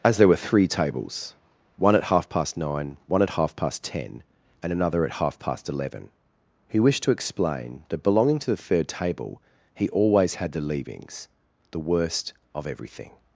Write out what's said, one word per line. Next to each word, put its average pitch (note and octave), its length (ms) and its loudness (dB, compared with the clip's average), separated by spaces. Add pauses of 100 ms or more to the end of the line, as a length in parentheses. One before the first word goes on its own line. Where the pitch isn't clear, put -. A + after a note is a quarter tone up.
As A#2 140 4
there G#2 100 10
were F2 80 8
three G2 320 4
tables, C2+ 680 -4 (420)
one G2+ 180 6
at - 100 2
half F2+ 220 2
past - 300 -4
nine, D2 480 -4
one F#2 160 0
at G2 100 2
half D#2 240 -2
past - 280 -4
ten, A1+ 400 -10 (400)
and F2 100 -4
another E2+ 320 2
at - 80 -6
half D2 240 -2
past - 320 -8
eleven, B1+ 400 -8 (580)
he A2 120 0
wished C3+ 240 4
to C3+ 80 2
explain C#2 760 -4
that D#2 120 -6
belonging A#2+ 380 4
to - 100 -6
the G#2 80 0
third E2 300 0
table, B1 560 -6 (320)
he G2+ 140 -2
always G2+ 460 4
had D#2+ 180 -6
the D#2+ 60 -4
leavings, C#2+ 680 -6 (420)
the - 80 -8
worst E2+ 560 -2 (220)
of D2 100 -6
everything. - 460 -12 (240)